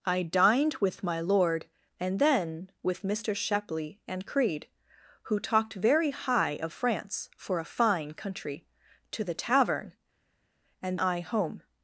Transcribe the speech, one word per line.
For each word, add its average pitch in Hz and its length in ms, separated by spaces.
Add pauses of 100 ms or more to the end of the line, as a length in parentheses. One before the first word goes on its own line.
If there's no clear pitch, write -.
I 185 180
dined 214 520
with - 280
my 165 180
Lord, 170 460 (320)
and 185 180
then 185 540 (100)
with 180 220
Mister 208 320
Shepley 170 720
and 185 180
Creed 190 420 (580)
(who 208 140
talked 220 360
very 285 340
high 202 440
of 160 200
France - 640
for 180 220
a 165 120
fine 170 440
country) - 500 (460)
to - 120
the 170 120
tavern, 196 580 (880)
and 185 160
I 180 260
home. 170 400 (240)